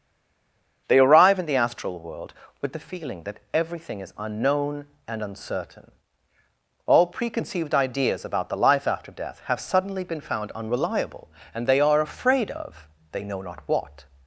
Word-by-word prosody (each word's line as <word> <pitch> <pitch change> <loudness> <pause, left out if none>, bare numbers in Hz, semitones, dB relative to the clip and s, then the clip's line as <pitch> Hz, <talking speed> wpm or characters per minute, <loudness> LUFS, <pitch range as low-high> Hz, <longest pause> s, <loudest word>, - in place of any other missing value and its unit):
They - - +6
arrive 160 +8 +9
in 180 - -3
the 140 -3 +1
astral 120 -7 -2
world 85 0 -11 0.3
with 140 0 -5
the 160 - -6
feeling 150 - -9
that 100 +1 -9
everything 165 -7 -2
is 95 - -12
unknown 145 +7 -1 0.2
and 115 -1 -6
uncertain. 100 -2 -8 0.9
All 175 - +7
preconceived 195 -5 -4
ideas 135 0 +1
about - - -3
the - - -4
life - - +4
after - - -2
death - - -9
have - - -1
suddenly 190 0 0
been 165 -4 -6
found 105 -6 -4
unreliable 115 +2 -3 0.2
and 115 +1 -5
they 135 +1 +5
are 150 +1 +5
afraid 250 - +1
of, 80 -1 -11 0.3
they - - -5
know 100 -2 -6
not 90 -2 -11
what. 70 +1 -3
135 Hz, 155 wpm, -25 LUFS, 105-165 Hz, 0.9 s, arrive